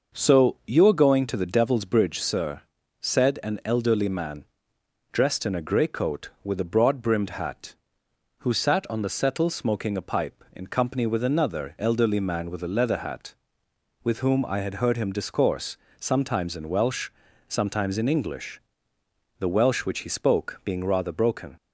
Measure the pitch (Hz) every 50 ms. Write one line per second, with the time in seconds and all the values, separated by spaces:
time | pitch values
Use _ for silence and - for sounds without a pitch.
0 | _ _ _ - - - 139 135 131 123 - _ _ - 120 156 185 214 196 151
1 | 151 139 135 135 131 123 - 104 92 87 95 117 117 117 127 113 101 92 - 113
2 | 101 85 - - - - - 95 82 76 71 - _ _ _ _ _ _ _ _
3 | - - - 135 127 139 139 - - 107 107 98 _ 110 120 123 117 117 113 104
4 | 101 98 95 90 82 76 76 73 - _ _ _ _ _ _ _ _ _ _ _
5 | _ _ - - 127 147 - - - 110 92 87 78 - 98 117 151 160 - -
6 | 95 82 73 - - - _ _ _ 101 98 90 92 87 95 110 117 131 143 131
7 | 107 117 113 104 101 92 - - 87 71 64 _ - - - _ _ _ _ _
8 | _ _ _ _ _ _ _ _ - 123 117 - - 143 151 190 - - 113 110
9 | 104 95 - - - 135 - - 165 170 - - - 117 107 101 - 110 104 95
10 | - - - 98 82 69 _ _ - _ - - 92 - - 127 123 120 - 127
11 | 120 113 110 110 120 127 143 165 151 110 82 78 71 69 78 - 101 113 117 113
12 | 117 110 104 104 98 92 87 85 85 85 87 82 87 85 98 113 127 113 101 -
13 | - 78 62 - - - - _ _ _ _ _ _ _ _ _ _ _ _ _
14 | _ 117 113 - 127 131 135 135 135 - 98 101 98 101 95 - 123 120 120 117
15 | 113 98 95 104 - - - - 139 107 76 65 - - - _ _ _ _ _
16 | - - 131 135 135 - 131 95 87 87 82 82 78 78 87 98 113 127 131 -
17 | - - _ _ _ _ _ _ _ _ - - 107 101 - 107 101 98 95 107
18 | 113 131 156 156 104 - 69 65 - - - - _ _ _ _ _ _ _ _
19 | _ _ _ _ _ _ _ _ 95 90 90 104 120 131 123 - - 95 92 -
20 | - 85 - - - 143 113 85 - - - - _ 104 92 90 90 95 95 92
21 | 92 90 80 - 113 117 110 - - 73 71 _ _ _